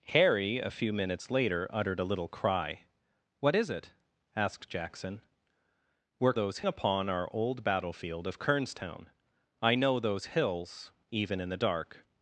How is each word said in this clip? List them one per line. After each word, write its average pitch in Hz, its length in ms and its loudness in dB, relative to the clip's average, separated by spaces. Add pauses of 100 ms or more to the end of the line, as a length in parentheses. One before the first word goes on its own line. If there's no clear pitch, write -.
Harry 123 520 4
a 101 120 -4
few 110 200 -2
minutes 95 400 -2
later 101 400 2
uttered 98 280 0
a 92 40 0
little 90 240 -2
cry. 90 540 -2 (580)
"What 143 160 2
is 214 140 0
it?" 90 240 -8 (420)
asked 104 340 -2
Jackson. 95 520 -8 (1000)
"We're 127 140 4
those 104 340 -2
upon 98 440 2
our 90 220 0
old 117 320 -2
battlefield 87 640 -2
of 92 120 -6
Kernstown. 131 720 -2 (520)
I 117 120 6
know 127 260 4
those 101 340 -2
hills 92 580 -2 (180)
even 101 300 0
in 90 100 -4
the 92 60 0
dark." 90 500 -2 (160)